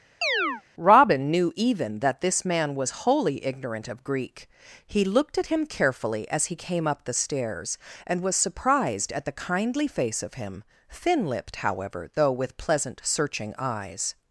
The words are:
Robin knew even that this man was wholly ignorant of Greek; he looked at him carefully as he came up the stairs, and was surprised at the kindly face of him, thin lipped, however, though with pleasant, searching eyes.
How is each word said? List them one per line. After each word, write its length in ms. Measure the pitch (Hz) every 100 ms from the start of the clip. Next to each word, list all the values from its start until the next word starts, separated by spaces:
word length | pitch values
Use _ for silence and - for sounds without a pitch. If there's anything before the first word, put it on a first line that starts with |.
| _ _ 659 640 640 855 _ -
Robin 520 | 165 226 247 139 139
knew 200 | 170 175
even 460 | - 240 202 113 107
that 200 | 135 123
this 240 | 180 -
man 300 | 185 165 151
was 260 | 139 127 -
wholly 420 | - 294 190 135
ignorant 460 | 135 131 131 110 113
of 140 | 113
Greek; 440 | - 135 123 - - _ - -
he 200 | _ 214
looked 340 | 190 220 302 -
at 80 | 349
him 180 | 320
carefully 640 | 311 - 147 - 110 110 -
as 160 | 151
he 100 | -
came 320 | 165 - 175 156
up 180 | 143
the 100 | -
stairs, 640 | 123 - 139 117 87 101 - - -
and 160 | - 180
was 140 | 185
surprised 760 | 180 185 - 254 277 165 101 -
at 140 | 147
the 60 | -
kindly 560 | - - 180 226 262 302
face 340 | - 120 -
of 140 | -
him, 280 | - 101 95 - _ _
thin 340 | - 339 349
lipped, 320 | 165 117 - -
however, 540 | - 95 98 87 -
though 200 | - 143
with 260 | 127 127 -
pleasant, 420 | - 151 131 -
searching 520 | - - 143 - 107 -
eyes. 600 | 131 107 98 95 - - _